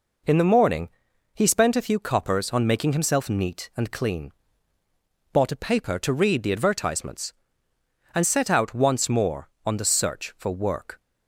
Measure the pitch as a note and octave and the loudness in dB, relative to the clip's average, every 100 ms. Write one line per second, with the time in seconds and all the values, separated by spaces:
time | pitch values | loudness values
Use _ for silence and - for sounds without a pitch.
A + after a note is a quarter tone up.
0 | _ _ - D#3+ F3 A3+ F#3+ D#2+ E2+ _ | _ _ 2 4 6 4 4 0 -6 _
1 | _ _ _ - G#3+ - A#3 A#3+ - G#3+ | _ _ _ 0 0 4 2 2 -2 -4
2 | - A2+ - F#2+ - A#2+ A2+ A2+ D3+ D3 | 0 -2 0 -2 0 0 2 2 0 -2
3 | D#3+ C#3+ - G2+ F2+ - - - A#2 - | 0 -2 -2 -2 -2 -6 -12 -6 -6 -4
4 | A#2 E2+ C#2+ _ _ _ _ _ _ _ | -4 -4 -10 _ _ _ _ _ _ _
5 | _ _ _ D3 C3 C#3+ - A#3 - F2+ | _ _ _ 0 0 -2 -2 -2 -2 -4
6 | - C3+ G#3 D3 G#2 G2 F3+ G3+ E2+ D#2 | -2 0 0 0 -2 0 0 0 -4 -6
7 | - - - _ _ _ _ _ _ _ | -8 -12 -14 _ _ _ _ _ _ _
8 | _ E3+ F3 C#4 B3+ D#3 A2+ A#2 C3+ C3 | _ -2 0 0 2 2 2 2 2 2
9 | - A#2+ G2 C#2+ - _ - G#2+ G#2+ - | 0 2 2 -2 -12 _ -4 -2 0 0
10 | F#2+ - - _ G2+ F#2 G2+ E2+ - - | 0 -4 -14 _ -6 -2 -2 -2 -8 -20
11 | _ _ | _ _